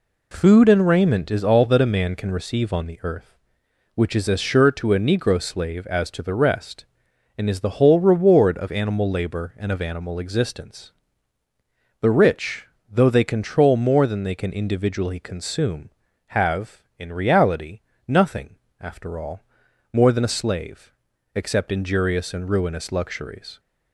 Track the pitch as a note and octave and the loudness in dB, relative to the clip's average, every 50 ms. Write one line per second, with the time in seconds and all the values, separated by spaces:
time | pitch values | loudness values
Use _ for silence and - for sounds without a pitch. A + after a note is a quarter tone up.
0 | _ _ _ _ _ _ - - - F#3+ G#3 A3+ A#3 G#3+ G#3 G3 F#3+ F3 E3+ F3+ | _ _ _ _ _ _ -6 2 6 8 8 8 8 8 6 6 4 4 4 4
1 | G3 F3 A#2 F#2+ E2 - G#2+ G#2 G2 G2+ A2+ A#2 A#2+ A2+ B2+ B2+ C3 B2 G#2 F#2+ | 4 4 2 0 0 -2 -4 -2 2 4 4 4 4 4 4 2 2 2 0 0
2 | F#2 F2+ F#2 - - G2 F#2 F2 - - - A#2 A#2 G#2+ F#2+ E2+ D#2+ E2+ E2 _ | 0 -2 -4 -6 -6 -6 -6 -6 -6 -4 -4 -4 -2 -2 -4 -4 -4 -6 -12 _
3 | - F2 D#2+ - _ _ _ _ _ _ _ _ _ _ _ _ _ _ _ - | -8 -8 -8 -10 _ _ _ _ _ _ _ _ _ _ _ _ _ _ _ -2
4 | A2+ - - A2 G2 G#2 G2 - - - - C3 C3+ C#3 - - - A2 G2+ G2 | -2 0 0 -2 0 0 -2 -2 -4 0 4 4 4 4 2 0 -2 0 0 0
5 | G#2 C3+ G3 F#3 - G#2+ F#2 F2 - - - F#2 E2+ E2 E2 F2 F#2+ - F#2 F2 | 2 0 -2 0 2 0 0 0 -2 -6 -6 -6 -6 -6 -8 -10 -10 -4 -4 -4
6 | E2+ - - - E2+ F#2 F#2 A2 D3 C3+ - - - - - - _ _ _ _ | -4 -4 -8 -10 -8 -6 -2 0 0 0 0 -2 -8 -20 -20 -20 _ _ _ _
7 | _ _ _ _ _ _ _ - G#2 G#2 G2 F#2+ - G2+ - - C#3 D3 D#3+ E3+ | _ _ _ _ _ _ _ -6 -4 -4 -4 -2 -4 -6 0 4 6 6 6 6
8 | F3+ F#3+ F3+ E3+ F3+ G3 F#3 D3+ A2 F#2 E2+ E2+ F#2 F#2+ D#2+ G#2 G#2 G#2 G#2 G#2 | 4 2 2 4 4 6 6 6 6 4 2 -2 -8 -6 -4 -4 -2 -2 -2 -2
9 | G#2 G2 F#2 F2 F2 E2+ - E2+ E2+ E2+ _ - G#2 G2+ G2 F2+ F2+ E2 E2 E2+ | -2 0 0 -2 -4 -4 -6 -8 -8 -10 _ -10 -6 -6 -4 -4 -4 -6 -6 -8
10 | F2 F2 F2 F2 F2+ F2+ G2 A2+ B2 - - - D#2+ - - - - - _ _ | -8 -8 -8 -8 -8 -4 -2 -2 -2 -2 -6 -16 -18 -18 -20 -20 -20 -20 _ _
11 | _ _ _ _ _ _ _ _ _ _ _ _ _ _ _ _ _ _ _ _ | _ _ _ _ _ _ _ _ _ _ _ _ _ _ _ _ _ _ _ _
12 | - A2+ A2 C#3+ G#3 - - - - - - - - _ _ _ _ _ G2+ A2 | 0 2 4 4 4 2 2 -2 -10 -12 -12 -14 -16 _ _ _ _ _ 0 2
13 | B2+ C3 A#2 A#2+ A2+ - A#2+ A2 G#2 - - - D3 C#3 B2+ A#2 A#2+ B2+ C3+ D3 | 4 4 4 2 0 2 -4 -6 -6 -2 2 4 4 4 4 2 0 2 2 2
14 | C#3 A#2+ G#2+ G2+ G2 F#2+ F#2 - - F#2+ - G2+ G#2 G2 G2+ F#2 G2 G2+ F#2 - | 2 0 -2 -4 -4 -6 -6 -6 -6 -8 -6 -6 -4 -4 -4 -2 -2 -4 -2 -2
15 | F#2 F2+ F#2 F2 _ - F#2 F2 - - - - D#3 A#2 E2 D2 D2 - _ _ | -4 -4 -6 -8 _ -12 -14 -12 -10 -8 -4 -4 -4 -4 -4 -8 -14 -18 _ _
16 | _ _ _ _ _ _ - A2+ F#2+ E2+ D#2+ F#2+ G#2+ - _ _ _ _ _ _ | _ _ _ _ _ _ -2 0 0 0 0 -4 -6 -10 _ _ _ _ _ _
17 | F2 E2+ E2+ F2+ F#2+ A2+ D#3+ G3 D#3+ G2+ E2+ D#2 D#2 D2+ G2 - _ _ _ _ | -14 -10 -6 -4 0 2 4 4 4 2 0 -4 -8 -16 -18 -20 _ _ _ _
18 | _ - B2+ F3 G3 - - E2+ C#2+ - - _ _ _ _ _ - E2+ - - | _ 0 2 2 2 2 -2 -12 -12 -12 -20 _ _ _ _ _ -16 -16 -14 -12
19 | - F2 E2 E2 D#2 D2 F2 G2 _ _ _ _ _ _ _ _ _ _ - A#2 | -12 -12 -10 -10 -10 -10 -12 -14 _ _ _ _ _ _ _ _ _ _ 0 4
20 | A#2+ B2+ A#2+ A#2+ A#2+ A2 - - - A2+ G2 E2 D#2 - - _ _ _ _ _ | 4 4 4 2 -2 -4 -4 -4 -4 -4 -4 -4 -6 -12 -16 _ _ _ _ _
21 | _ _ _ _ _ _ _ G2+ - - - G#2 F#2+ - G2 F#2+ F#2+ F#2 G2 F#2+ | _ _ _ _ _ _ _ -8 -8 -2 -4 -4 -2 -2 -6 -6 -4 -2 0 0
22 | F#2 F#2 F2+ F2+ F2 - - F2+ F2+ F#2 G2+ G2 F2+ E2+ E2 E2 - - F2+ F2+ | 0 0 -2 -2 -4 -6 -10 -10 -4 -2 -2 -2 -2 -2 -6 -8 -10 -6 -6 -6
23 | F2 - - - D2+ - - - - - - _ _ _ _ _ _ _ | -6 -6 -10 -14 -12 -14 -14 -18 -20 -20 -20 _ _ _ _ _ _ _